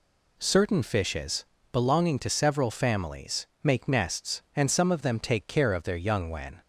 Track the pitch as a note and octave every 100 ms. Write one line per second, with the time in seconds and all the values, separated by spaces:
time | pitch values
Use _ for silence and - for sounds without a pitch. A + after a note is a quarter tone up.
0 | _ _ _ _ - F#3+ G#3 F#3 A2+ A2
1 | F2+ D#2+ C#2+ - - _ _ A#2 B2 D#3
2 | F3 C3 G#2 - D3 C#3+ B2 - B2+ G#2
3 | E2 C#2+ - - - _ D3 B2+ - C3
4 | F2+ - - - _ - C#3 - F3+ E3+
5 | C3 A2+ - A2+ - D#3 B2+ F2+ F#2 F2
6 | F#2 G#2 E2 D#2+ C2+ -